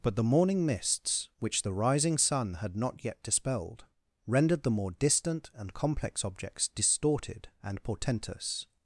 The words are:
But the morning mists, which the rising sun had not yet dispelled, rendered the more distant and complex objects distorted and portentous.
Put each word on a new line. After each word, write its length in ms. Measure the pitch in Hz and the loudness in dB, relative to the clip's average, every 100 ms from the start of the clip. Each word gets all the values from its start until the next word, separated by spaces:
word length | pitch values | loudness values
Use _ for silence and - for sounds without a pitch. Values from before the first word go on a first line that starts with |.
But 140 | 120 | 0
the 80 | 104 | 2
morning 420 | 113 143 185 196 | 4 6 4 2
mists, 640 | 160 101 - - - - - _ | 0 0 -2 -2 -2 -4 -6 _
which 220 | 113 - | -4 -2
the 120 | 104 | -2
rising 440 | 95 117 143 160 156 | 0 2 2 2 2
sun 380 | - 139 107 | 2 2 -4
had 200 | 85 104 | -4 -6
not 300 | 92 123 - | -2 -4 -4
yet 160 | 117 - | -10 -8
dispelled, 640 | - - - 123 85 113 - _ _ _ | -2 -2 0 -4 -6 -12 -20 _ _ _
rendered 380 | - 127 160 170 | 0 4 4 2
the 80 | 131 | 2
more 200 | 107 98 | 0 0
distant 580 | 90 147 - 170 165 - | 0 2 2 0 -4 -8
and 200 | - 98 | -12 -12
complex 520 | - 147 147 110 - | -2 0 0 -2 -4
objects 420 | 101 92 92 - - | -6 -6 -10 -4 -2
distorted 840 | - - - 147 147 - - - _ | 2 2 4 2 0 -4 -12 -14 _
and 220 | 101 98 | -8 -6
portentous. 840 | - 104 - 113 - 95 - - - _ | -4 -2 0 -2 -4 -8 -6 -6 -10 _